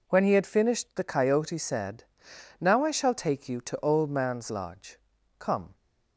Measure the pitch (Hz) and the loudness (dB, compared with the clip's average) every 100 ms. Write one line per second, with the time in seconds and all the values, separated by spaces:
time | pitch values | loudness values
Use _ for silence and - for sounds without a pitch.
0 | _ 185 196 196 190 214 226 233 - - | _ 2 6 4 4 0 2 0 -6 -8
1 | 175 147 131 143 156 165 - 123 98 113 | -2 0 2 2 0 -8 -4 -4 -6 -10
2 | _ _ - - - - 170 233 311 285 | _ _ -20 -20 -20 -2 2 2 2 0
3 | 269 240 160 139 - 120 - - 147 156 | 0 0 -2 -4 -4 -8 -6 -4 0 2
4 | 151 139 127 123 113 107 87 92 - - | 2 -2 -2 -4 -6 -6 -6 -12 -20 -20
5 | _ _ _ _ - 131 85 _ _ _ | _ _ _ _ -4 -4 -4 _ _ _
6 | _ | _